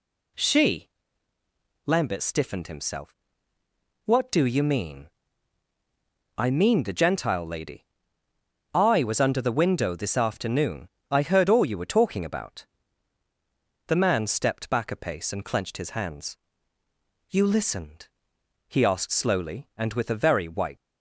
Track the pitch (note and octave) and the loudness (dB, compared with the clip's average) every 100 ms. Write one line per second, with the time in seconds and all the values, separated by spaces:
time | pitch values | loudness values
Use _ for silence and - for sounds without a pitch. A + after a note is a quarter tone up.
0 | _ _ _ - - D4 C#4 E2 - _ | _ _ _ -4 2 4 4 0 -10 _
1 | _ _ _ _ _ _ _ _ - E3 | _ _ _ _ _ _ _ _ -2 0
2 | C3+ F#2+ - - C3+ F#2+ D#2+ D2+ - C#2+ | 0 -4 -2 -2 -2 -4 -8 -10 -8 -10
3 | D2 _ _ _ _ _ _ _ _ _ | -12 _ _ _ _ _ _ _ _ _
4 | - A#3+ B3+ F3 B2+ C3 D3 C#3 E2 C#2 | 0 0 2 0 2 2 0 0 -2 -10
5 | C#2 _ _ _ _ _ _ _ _ _ | -18 _ _ _ _ _ _ _ _ _
6 | _ _ _ - B2 C#3 G#3+ G#3+ G2+ F2+ | _ _ _ -2 0 2 4 4 0 0
7 | E3+ F#3+ A#2+ F2+ E2 E2 D#2+ - _ _ | 2 2 0 -2 -4 -8 -8 -14 _ _
8 | _ _ _ _ _ _ _ D#3+ G#3+ G#3 | _ _ _ _ _ _ _ 2 4 4
9 | A2 A2+ C3+ C3+ A#2+ A#2 F3+ F3+ G2+ F2 | 2 2 2 2 0 2 2 2 0 -2
10 | G2+ - A2+ - A#2 B2+ C#3 D2 - _ | -4 0 0 -2 -2 0 0 -4 -14 _
11 | _ C#3 D3 F#3+ F3+ A#3 D#3 F#2+ F2+ G#3+ | _ -2 4 4 6 4 4 -2 0 2
12 | A#3 G#2 D#2+ C2 G#1+ - - _ _ _ | 2 0 -6 -8 -10 -18 -20 _ _ _
13 | _ _ _ _ _ _ _ _ - E3 | _ _ _ _ _ _ _ _ -2 2
14 | F#3 B2+ G#2+ - B2 - - A#2+ A2 - | 4 2 0 0 -2 -2 -4 -4 -2 -8
15 | F2 E2 - G2+ - G#2+ F#2+ - F2 A2+ | -8 -8 -8 -8 -4 -4 -4 -10 -8 -6
16 | F#2+ D2 - - _ _ _ _ _ _ | -6 -8 -14 -14 _ _ _ _ _ _
17 | _ _ _ F#3+ G3+ G#3+ - G2 D2+ D#2+ | _ _ _ 0 2 2 0 -6 -10 -16
18 | - _ _ _ _ _ _ C#3 A2 F#2+ | -20 _ _ _ _ _ _ 2 4 2
19 | - - A#2+ F#2+ D#2+ G2+ - - A2+ G#2+ | -2 -2 0 0 -2 -10 -12 -6 -4 -2
20 | - A2 D#3+ A#2+ E2+ E2 E2 C#2+ _ _ | -4 0 2 2 0 -4 -4 -6 _ _